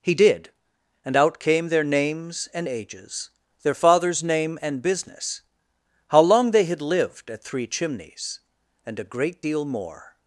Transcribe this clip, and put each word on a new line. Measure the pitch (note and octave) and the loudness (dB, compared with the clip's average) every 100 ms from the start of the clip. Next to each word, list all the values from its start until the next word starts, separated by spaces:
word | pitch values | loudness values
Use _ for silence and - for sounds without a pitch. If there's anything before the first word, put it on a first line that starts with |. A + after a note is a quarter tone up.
He | - | -2
did, | E3 G3+ F2 - _ _ _ _ _ | 4 4 4 -8 _ _ _ _ _
and | C3+ | 0
out | C3+ D#3 - | 4 4 2
came | D#3+ D#3+ E3+ | 0 0 2
their | D#3+ | 0
names | D3 C#3+ D3 D#3+ E3 E3 - | 2 0 0 -4 -10 -12 -10
and | E3+ E3+ | -8 -6
ages | A#2+ G2+ F#2+ G2 - - _ _ _ | -8 -10 -18 -14 -14 -14 _ _ _
their | D3 | -2
Father's | C3+ E3+ F3 F3 D3+ | 4 4 4 2 -4
name | E3 D#3+ D#3+ D#3+ | -2 -2 -2 -6
and | D3+ C3+ | -6 -4
business | D3+ F#3 - - - - _ _ _ _ _ _ _ | -2 -4 -8 -12 -10 -12 _ _ _ _ _ _ _
how | D3+ | 6
long | E3+ A3+ B3 | 6 4 4
they | G#3+ | 2
had | E3+ E3+ | 2 -4
lived | D3 F3+ A2+ - - | -2 -2 -2 -6 -16
at | A2 | -16
Three | - C3+ A2+ | -8 -8 -6
Chimneys | - E3 A#2+ D#2+ - - - _ _ _ _ | -6 -6 -6 -12 -14 -14 -14 _ _ _ _
and | - A2 | -12 -12
a | |
great | G2 A#2+ D#3 E3+ | -10 -4 -6 -4
deal | D3+ D3+ D3 | -6 -4 -4
more. | B2 F2 D#2 - _ | -6 -8 -14 -20 _